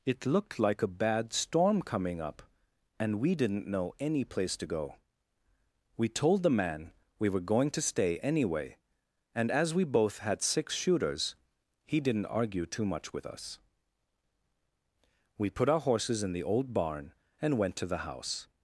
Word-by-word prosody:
It 130 -2 -2
looked 195 +10 +1
like 105 -3 +2
a 90 -4 -2
bad 110 +1 +1
storm 180 - +3
coming 90 - -3
up 75 -2 -8 0.6
and 105 -1 0
we 160 - +3
didn't 100 - -1
know 95 -3 -2
any 145 -1 0
place 95 -5 -2
to - - -6
go. - - -5 1.0
We 115 - +2
told 165 - +3
the 175 - +5
man 80 -4 -1 0.2
we 105 - +2
were 95 +1 -1
going 135 +6 +4
to 160 - -2
stay 90 - +1
anyway, 145 +1 0 0.6
and 115 0 +1
as 155 +5 +2
we 190 +2 +3
both 110 - +2
had 100 -2 -2
six 155 - +2
shooters 150 - +1 0.5
he 150 +1 +1
didn't 120 -9 0
argue 100 -6 -2
too 110 +5 -3
much 95 - -4
with - - -8
us. - - -10 1.8
We 100 -1 0
put 125 +7 +1
our 160 +2 +5
horses 110 -3 +1
in 95 -3 -2
the 90 0 -4
old 125 +4 0
barn 75 -7 -2 0.3
and 150 -4 +2
went 95 -2 0
to 90 - -3
the 90 -1 -3
house. 65 -6 -5
110 Hz, 170 wpm, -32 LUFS, 95-145 Hz, 1.8 s, the